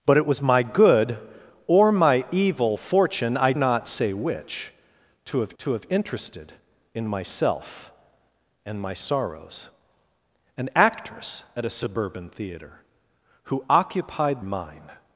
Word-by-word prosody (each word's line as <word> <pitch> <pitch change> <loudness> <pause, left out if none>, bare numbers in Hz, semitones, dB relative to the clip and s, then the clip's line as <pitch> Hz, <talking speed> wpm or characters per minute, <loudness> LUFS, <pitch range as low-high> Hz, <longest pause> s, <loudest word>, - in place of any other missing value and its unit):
"But 140 0 +7
it 150 - +4
was 145 -1 0
my 125 -2 +4
good, 120 - +5 0.5
or 205 +5 +7
my 150 -10 +4
evil, 170 - +1
fortune 150 - +1
I 130 -1 +3
not 125 -6 +1
say 100 - -1
which 100 - -6 0.5
to - - -2
have - - -5
to - - -3
have - - -6
interested 185 - -4 0.4
in 115 -1 -5
myself 95 -3 -4 0.7
and 105 0 -9
my 95 -1 -7
sorrows 95 - -5 0.9
an - - -6
actress - - +1
at - - -5
a - - -3
suburban 90 -1 -5
theatre, 90 -5 -13 0.6
who 135 0 -5
occupied 155 -6 +1
mine. 85 -6 -9
125 Hz, 125 wpm, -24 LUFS, 100-150 Hz, 0.9 s, But